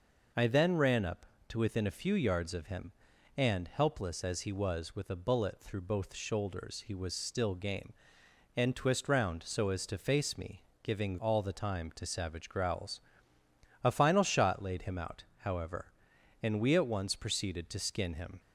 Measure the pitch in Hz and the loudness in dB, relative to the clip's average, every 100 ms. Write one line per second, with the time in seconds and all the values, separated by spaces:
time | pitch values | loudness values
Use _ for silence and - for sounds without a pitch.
0 | _ _ _ - 120 131 175 175 139 120 | _ _ _ 0 4 6 4 4 4 4
1 | 90 87 - _ _ 113 113 117 104 - | 2 -4 -14 _ _ 0 0 2 0 -2
2 | 180 208 120 90 85 95 80 95 92 _ | 0 2 2 2 0 -6 -6 -8 -8 _
3 | _ _ _ - 127 95 87 - 151 - | _ _ _ 0 2 2 -2 0 0 0
4 | 92 87 92 87 107 98 101 82 82 - | -6 -4 -4 -2 -4 -2 0 -2 -6 -10
5 | - 92 92 127 98 - - 101 90 104 | -6 -4 0 2 0 -4 -8 -8 -2 -2
6 | 92 - - 110 101 - - - - 92 | -2 -8 -2 -2 -2 -6 -8 -10 -8 -6
7 | 92 - - 127 110 90 101 98 - - | -4 -4 -6 -2 -2 0 -4 -4 -8 -20
8 | - - - _ _ - 123 127 131 123 | -20 -20 -20 _ _ 0 0 2 2 2
9 | - 139 101 82 - - 101 95 - 95 | 2 2 2 -2 -4 0 2 0 -2 -4
10 | - 143 139 - 90 95 _ _ - 104 | 2 2 0 -6 -10 -12 _ _ -4 -2
11 | 101 90 110 110 98 - 107 90 80 - | -2 -2 2 2 0 -4 -4 -2 -6 -8
12 | 85 - 85 82 - 98 90 82 - - | -6 -4 -4 -6 -6 -2 0 0 -6 -12
13 | _ _ _ _ _ _ - _ 123 - | _ _ _ _ _ _ -20 _ 2 6
14 | 147 196 185 - 101 - 95 92 - 90 | 6 6 4 4 4 4 -4 -4 -4 -6
15 | 82 - - _ 104 90 82 87 - _ | -6 -10 -18 _ -4 -4 -4 -6 -10 _
16 | _ _ _ _ 113 107 120 170 131 104 | _ _ _ _ -2 2 4 4 4 0
17 | 98 - 110 - 98 87 82 98 - - | -2 -4 -2 -2 -2 -4 -6 -6 -4 -2
18 | 90 78 - 92 _ | -2 -4 -8 -12 _